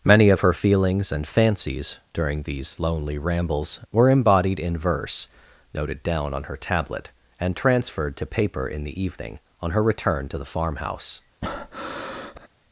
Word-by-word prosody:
Many 105 +1 +9
of 95 -4 +5
her 90 -2 +5
feelings 95 +1 +2
and 75 -1 -3
fancies, 110 +5 +1 0.2
during 75 -2 -2
these 70 -4 -4
lonely 75 -3 -2
rambles, 85 -2 -1
were 120 +4 +7
embodied 95 - +5
in 85 +1 -2
verse, 80 - 0 0.5
noted - - -5
down 75 -4 -2
on 70 0 -5
her - - -8
tablet, - - -3 0.3
and 90 0 -1
transferred 120 - +1
to - - -4
paper - - -2
in 75 -1 -7
the 80 +6 -7
evening 95 - -7 0.2
on 85 - -3
her 105 +4 +2
return 85 -10 +1
to - - -6
the - - -9
farmhouse. 80 -2 -5
85 Hz, 150 wpm, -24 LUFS, 75-100 Hz, 0.5 s, Many